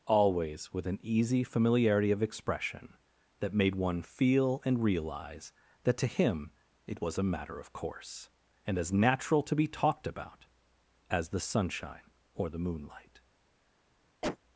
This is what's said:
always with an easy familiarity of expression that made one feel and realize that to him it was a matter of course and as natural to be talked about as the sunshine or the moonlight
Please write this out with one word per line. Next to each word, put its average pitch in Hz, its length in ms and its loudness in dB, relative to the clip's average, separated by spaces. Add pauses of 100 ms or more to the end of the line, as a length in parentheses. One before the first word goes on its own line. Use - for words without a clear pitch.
always 92 680 2
with 92 140 -4
an 92 140 -2
easy 117 420 2
familiarity 113 680 4
of 104 120 2
expression - 720 -6 (440)
that 98 120 -4
made 98 220 4
one 90 280 0
feel 131 640 2
and 127 180 2
realize 78 680 -2 (320)
that 123 140 2
to - 80 0
him 87 460 0 (340)
it - 180 -6
was 85 160 -2
a 95 60 0
matter 76 340 -2
of - 140 -14
course - 580 -10 (340)
and 95 140 0
as 87 140 -2
natural 127 500 4
to - 140 -2
be 151 120 2
talked - 380 -2
about - 400 -12 (640)
as 87 200 0
the 92 100 -2
sunshine 82 680 -4 (260)
or 90 120 -4
the 82 120 -6
moonlight 80 600 -8 (1300)